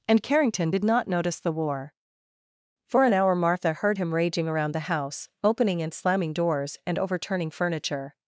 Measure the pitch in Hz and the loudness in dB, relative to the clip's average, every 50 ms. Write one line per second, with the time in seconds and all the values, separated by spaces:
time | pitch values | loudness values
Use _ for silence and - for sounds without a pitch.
0 | _ - 226 220 - - 277 311 302 233 - - 170 160 180 196 190 214 226 240 | _ 4 4 4 4 2 2 2 2 2 0 0 -2 0 0 0 0 2 0 0
1 | - - 180 175 170 175 170 - _ 175 156 160 160 151 143 135 135 147 _ _ | 0 -2 -2 -2 -2 -2 -6 -2 _ -4 -2 -2 -2 -2 -4 -6 -8 -12 _ _
2 | _ _ _ _ _ _ _ _ _ _ _ _ _ _ _ _ _ _ - 262 | _ _ _ _ _ _ _ _ _ _ _ _ _ _ _ _ _ _ 2 4
3 | 269 247 208 190 190 190 180 180 170 170 175 180 - 170 156 - - 208 208 185 | 4 6 4 4 4 4 4 4 2 2 2 2 0 -2 -2 0 0 0 0 0
4 | 185 165 160 165 170 175 170 175 160 160 160 160 151 151 151 156 151 185 175 151 | -2 0 0 0 0 0 0 -2 -2 0 0 0 -2 -2 -2 -4 -2 -2 -2 -2
5 | 139 139 - - - _ _ _ - 208 226 - 240 202 180 170 160 160 - - | -2 -4 -8 -12 -16 _ _ _ 0 0 2 2 0 0 2 -2 -4 -4 -6 -2
6 | - 180 185 202 175 156 151 170 170 170 156 143 139 143 - - _ 175 170 - | 0 0 2 2 0 -2 -2 0 0 0 0 0 -2 -6 -8 -10 _ -4 -2 -2
7 | 190 175 185 175 - - 196 180 165 156 - - 175 175 170 151 - - 151 139 | 0 -2 -2 -4 -2 -4 -4 -2 -2 -4 -4 -4 -2 -2 -2 -4 -4 -4 -6 -4
8 | 139 139 _ _ _ _ | -6 -8 _ _ _ _